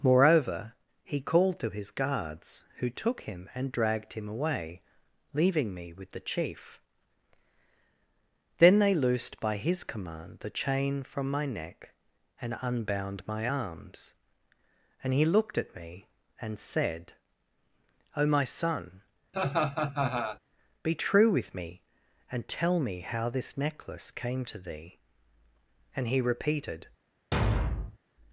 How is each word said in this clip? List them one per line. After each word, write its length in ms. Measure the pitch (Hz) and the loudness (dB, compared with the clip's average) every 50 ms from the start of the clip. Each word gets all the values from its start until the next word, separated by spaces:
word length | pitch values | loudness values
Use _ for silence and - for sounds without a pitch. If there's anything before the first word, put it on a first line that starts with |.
| 139 | 6
Moreover 680 | 131 127 123 135 151 170 160 131 95 85 90 98 110 - _ _ _ _ _ _ | 6 8 8 8 8 8 6 4 2 -4 -4 -6 -10 -14 _ _ _ _ _ _
he 180 | - 147 143 | -6 -4 -4
called 380 | 139 - - 170 185 190 180 - | -2 4 4 4 4 4 0 -2
to 100 | - 107 | -4 -4
his 220 | 92 104 101 - | -4 -6 -8 -8
guards 720 | _ - 135 143 143 113 85 78 78 80 - - - - - _ _ | _ -2 -2 0 0 -2 -2 -4 -8 -10 -10 -12 -14 -14 -16 _ _
who 120 | - 127 123 | -4 -4 -4
took 320 | - - - 226 254 - | -4 -2 -2 -2 -2 -2
him 280 | - - 98 90 90 - - | -8 -8 -8 -8 -10 -10 -6
and 180 | 127 135 135 | -4 -4 -2
dragged 420 | - 123 113 110 110 110 - - - | 0 0 2 2 2 -2 -4 -8 -10
him 140 | 113 104 | -8 -6
away, 540 | 104 107 120 147 160 143 98 82 80 87 - _ _ _ _ _ _ _ _ _ _ - | -6 -4 -4 -2 -2 -2 -4 -4 -8 -10 -14 _ _ _ _ _ _ _ _ _ _ -2
leaving 400 | 143 170 190 170 165 123 104 92 | 2 2 2 2 0 -2 -2 -4
me 200 | 90 85 85 85 | -6 -8 -10 -10
with 180 | 92 95 - | -12 -14 -10
the 80 | - 95 | -10 -10
Chief. 600 | - - - 175 160 110 78 - - - - - _ _ _ _ _ _ _ _ _ _ - _ _ _ _ _ _ _ _ _ _ _ _ _ _ _ _ _ _ _ _ _ _ _ _ | -8 -4 -4 -2 -2 -4 -6 -10 -14 -18 -20 -20 _ _ _ _ _ _ _ _ _ _ -20 _ _ _ _ _ _ _ _ _ _ _ _ _ _ _ _ _ _ _ _ _ _ _ _
Then 220 | _ 165 180 196 208 | _ 8 10 10 8
they 160 | 208 202 196 | 6 4 4
loosed 440 | 160 131 123 123 123 - - - _ | 4 4 4 2 2 -2 -6 -8 _
by 180 | - 107 107 | -2 -2 -2
his 260 | 101 101 156 180 175 - | 0 0 -2 -2 -2 -4
command 540 | - - 107 92 87 80 80 82 92 98 - | -6 -6 -6 -6 -6 -8 -8 -10 -12 -12 -10
the 100 | - 107 | -10 -8
chain 540 | - - - 139 135 135 139 139 139 139 135 | -6 -4 -2 0 0 0 0 0 -2 -4 -6
from 260 | - - 143 135 135 | -6 -6 -4 -2 -2
my 160 | 139 147 151 | -2 -2 -2
neck 480 | 139 113 87 78 85 - _ - - _ _ _ _ _ _ _ _ _ _ | -2 -4 -6 -8 -10 -12 _ -20 -20 _ _ _ _ _ _ _ _ _ _
and 160 | 123 117 120 - | -6 -6 -4 -4
unbound 640 | - 123 123 120 110 104 101 98 98 98 98 95 - | -2 -2 -2 -2 -2 -2 -2 -2 -2 -4 -6 -6 -6
my 200 | - 107 110 110 | -6 -4 -2 -2
arms; 680 | 120 143 139 113 90 82 85 87 87 - - - - _ _ _ _ _ _ _ _ _ _ _ _ _ _ _ _ _ _ - | -2 -2 -2 -4 -6 -8 -10 -14 -14 -14 -14 -14 -14 _ _ _ _ _ _ _ _ _ _ _ _ _ _ _ _ _ _ -4
and 100 | 131 131 | 0 2
he 120 | 139 156 | 4 4
looked 320 | 160 175 214 220 - - | 6 4 4 2 2 -4
at 180 | - - - - | -4 -4 -4 -10
me, 320 | 92 85 82 85 98 - _ _ _ _ _ _ - | -12 -12 -10 -12 -14 -16 _ _ _ _ _ _ -8
and 160 | 120 110 110 | -6 -6 -4
said, 540 | - - - - 160 135 95 82 85 87 - - _ _ _ _ _ _ _ _ _ _ _ _ _ _ _ _ _ _ _ - | -2 -2 0 0 0 0 0 -2 -4 -10 -16 -20 _ _ _ _ _ _ _ _ _ _ _ _ _ _ _ _ _ _ _ -2
"O 100 | 147 147 | 0 2
my 200 | 147 147 143 135 | 4 4 4 4
son, 560 | - - - - 170 160 107 87 85 90 95 _ _ _ _ _ _ - 190 185 139 139 165 151 139 - 160 151 143 143 147 135 120 127 123 117 107 104 - _ _ _ _ _ _ _ _ | 2 0 2 2 0 0 -2 -4 -10 -16 -20 _ _ _ _ _ _ -4 -2 -2 0 2 0 0 0 0 -2 -2 -2 0 0 0 0 0 -2 -2 -4 -6 -10 _ _ _ _ _ _ _ _
be 140 | _ 160 160 | _ -2 -2
true 340 | - - - - 202 220 233 | 0 0 4 6 6 6 6
with 240 | 196 127 - - - | 4 2 0 -2 -8
me, 300 | 92 87 82 87 - _ _ _ _ _ _ _ _ _ _ | -8 -8 -8 -10 -16 _ _ _ _ _ _ _ _ _ _
and 160 | - 120 117 | -6 -6 -2
tell 320 | - - - 170 175 180 175 | -2 -2 0 2 2 2 2
me 220 | 143 107 92 90 | 2 0 -2 -6
how 280 | 87 - - 113 117 120 | -6 -4 -4 -2 -2 0
this 300 | 120 131 120 - - 139 | -2 -2 -4 -4 -2 -2
necklace 500 | 139 156 156 - - - 85 85 - - | -2 -2 -2 -6 -12 -10 -10 -8 -10 -10
came 340 | - - - 123 127 131 123 | -8 -6 -4 -4 -2 -4 -4
to 120 | - - | -6 -8
thee." 400 | 98 90 87 78 76 80 87 - _ _ _ _ _ _ _ _ _ _ _ _ _ _ _ _ _ _ _ - | -10 -8 -8 -10 -10 -12 -16 -20 _ _ _ _ _ _ _ _ _ _ _ _ _ _ _ _ _ _ _ -6
And 120 | 139 127 | -4 -2
he 120 | 113 127 131 | 0 0 2
repeated 680 | 120 123 120 - - 151 156 147 - - 82 82 - - - _ _ _ _ _ _ _ - - - - - - - - - - - - - _ _ _ _ _ - - | 2 0 0 0 0 -2 -2 -2 -4 -6 -8 -8 -10 -20 -20 _ _ _ _ _ _ _ 2 2 4 4 4 2 2 0 -2 -4 -6 -8 -12 _ _ _ _ _ -20 -20